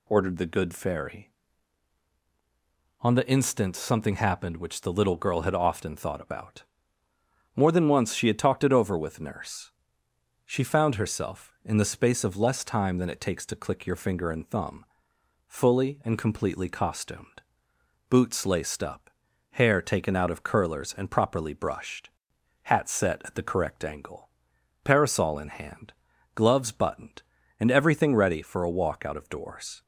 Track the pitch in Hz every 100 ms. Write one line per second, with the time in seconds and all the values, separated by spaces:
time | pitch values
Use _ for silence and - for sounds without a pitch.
0 | _ 104 95 85 87 104 90 - 98 85
1 | - 110 - _ _ _ _ _ _ _
2 | _ _ _ _ _ _ _ _ _ _
3 | 120 120 127 135 127 - 95 87 - 117
4 | 107 92 107 90 90 82 85 - - 87
5 | 98 85 101 87 85 90 87 - - 78
6 | 82 76 - - - - _ _ _ _
7 | _ _ _ _ _ - 151 170 151 143
8 | 113 - 117 104 139 131 139 131 101 87
9 | 76 - 69 - - - - _ _ _
10 | _ _ _ _ _ - 131 156 151 107
11 | 92 - - - - _ - 107 101 -
12 | 120 120 107 95 120 - - 110 98 90
13 | 90 - - 92 - - - 92 - 87
14 | 101 90 85 80 - 110 76 - _ _
15 | _ _ _ _ _ - 127 123 135 143
16 | 113 110 113 107 101 - 90 - 90 -
17 | - - - - _ _ _ _ _ _
18 | _ 127 120 - 98 90 - - 78 -
19 | _ _ _ _ _ - 117 95 - 98
20 | - 92 90 85 - 110 87 76 69 -
21 | 95 - 104 87 78 73 76 - - -
22 | - _ _ _ _ _ - 110 - -
23 | 95 80 - - - 95 78 _ 78 76
24 | - - _ _ _ _ _ _ - 139
25 | 147 - 80 73 73 - 73 - 110 _
26 | _ _ _ - 110 135 120 - 92 -
27 | - - _ _ _ _ 113 135 160 147
28 | 151 117 95 80 - 92 87 87 82 73
29 | 76 73 - 73 76 - - -